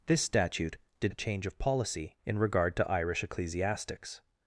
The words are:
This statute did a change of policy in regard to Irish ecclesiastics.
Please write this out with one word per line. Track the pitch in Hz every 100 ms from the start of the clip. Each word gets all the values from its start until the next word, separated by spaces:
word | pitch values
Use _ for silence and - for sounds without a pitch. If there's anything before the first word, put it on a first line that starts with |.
| -
This | 160
statute | - 110 87 - 82 - _ _
did | 104
a | -
change | - 101 95
of | _
policy | 139 131 110 85 80 _ -
in | 104
regard | 107 101 87 -
to | 104
Irish | 92 85 85
ecclesiastics. | - - 85 87 95 107 - - - - _ _